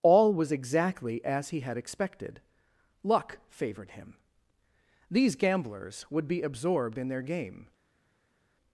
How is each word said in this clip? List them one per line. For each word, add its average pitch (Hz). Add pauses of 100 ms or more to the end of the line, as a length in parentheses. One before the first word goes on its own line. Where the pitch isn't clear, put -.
All 208
was 160
exactly 135
as 139
he 160
had 120
expected. - (600)
Luck - (100)
favored 107
him. - (920)
These 214
gamblers 120
would 156
be 175
absorbed 131
in 131
their 131
game. 135 (1040)